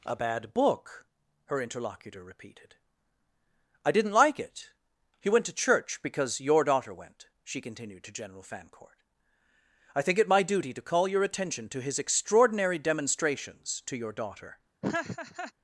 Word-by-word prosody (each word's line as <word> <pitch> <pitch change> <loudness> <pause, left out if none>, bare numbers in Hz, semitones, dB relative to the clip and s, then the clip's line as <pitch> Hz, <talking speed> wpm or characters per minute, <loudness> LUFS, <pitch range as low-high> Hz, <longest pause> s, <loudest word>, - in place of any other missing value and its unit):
"A 120 - -5
bad 115 -1 -4
book?" - - 0 0.4
her 140 - -3
interlocutor 115 -5 -9
repeated. 90 +1 -22 1.1
"I - - +5
didn't 215 -1 +2
like 280 - +7
it. 450 -2 -11 0.5
He 200 - -2
went 235 +2 +4
to - - -5
church - - +2
because 135 -5 -3
your 150 +3 +5
daughter 135 -3 +1
went," - - -19 0.2
she - - -8
continued 110 -6 -14
to - - -14
General 95 -2 -12
Fancourt. 95 - -18 0.9
"I 140 - +1
think 185 +7 +1
it 220 - +5
my 195 +1 +6
duty 185 -9 -2
to - - -12
call 170 +2 +1
your 195 0 +1
attention 170 - -3
to 130 +4 -8
his 140 +1 -2
extraordinary 205 - +4
demonstrations 150 -2 -2
to - - -6
your 115 -3 -7
daughter." 110 - -11
145 Hz, 150 wpm, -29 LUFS, 115-195 Hz, 1.1 s, like